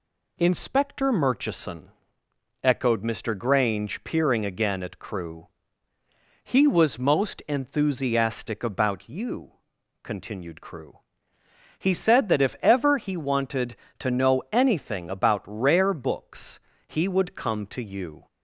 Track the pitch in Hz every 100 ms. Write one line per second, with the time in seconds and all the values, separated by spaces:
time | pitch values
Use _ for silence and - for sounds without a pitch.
0 | _ _ _ _ 175 175 - 269 277 -
1 | 269 214 135 120 - - - 85 95 _
2 | _ _ _ _ _ _ 135 123 123 110
3 | 113 110 120 101 120 139 123 107 104 -
4 | - 160 151 117 104 92 107 95 90 -
5 | - 101 85 82 - _ _ _ _ _
6 | _ _ _ _ - 262 294 175 156 -
7 | 131 160 208 - - 143 131 151 147 127
8 | 131 113 113 - - 107 117 95 107 98
9 | - 156 240 101 76 _ _ _ _ _
10 | - 101 - 98 85 80 - 82 78 -
11 | _ _ _ _ _ _ _ _ 190 180
12 | - 240 208 147 135 - 190 240 285 285
13 | - 185 139 139 135 131 123 - _ _
14 | 127 123 131 131 - 226 269 175 - 98
15 | 87 95 117 104 - 107 131 170 196 165
16 | 123 95 _ - - - _ _ _ 156
17 | 190 185 180 - 123 107 101 - 107 98
18 | 87 76 _ _